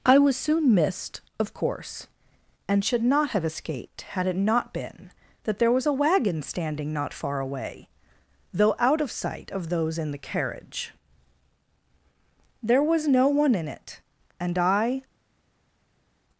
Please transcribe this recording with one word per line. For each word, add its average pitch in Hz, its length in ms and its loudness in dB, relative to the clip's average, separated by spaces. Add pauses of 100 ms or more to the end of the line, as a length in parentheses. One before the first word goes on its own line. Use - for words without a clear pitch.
I 262 140 8
was 285 180 4
soon 302 380 2
missed, - 480 0 (180)
of 214 140 -2
course, - 540 -6 (600)
and 202 160 2
should 226 200 0
not 277 280 2
have 160 140 0
escaped - 560 -8
had - 240 -4
it 180 100 0
not 220 380 0
been 143 380 -10 (320)
that 214 160 -4
there 233 120 4
was 254 140 2
a 294 80 2
wagon 269 480 2
standing 151 500 -4
not 147 220 -4
far 143 260 -4
away, 135 480 -6 (640)
though 208 280 2
out 285 200 2
of 285 120 -2
sight - 400 -6
of 175 180 -6
those 160 300 -2
in 156 120 -4
the 143 60 -6
carriage. - 760 -6 (1700)
There 240 180 4
was 311 260 2
no 262 200 4
one 285 260 4
in 165 140 0
it, - 340 -12 (380)
and 175 180 -2
I 214 460 0 (1400)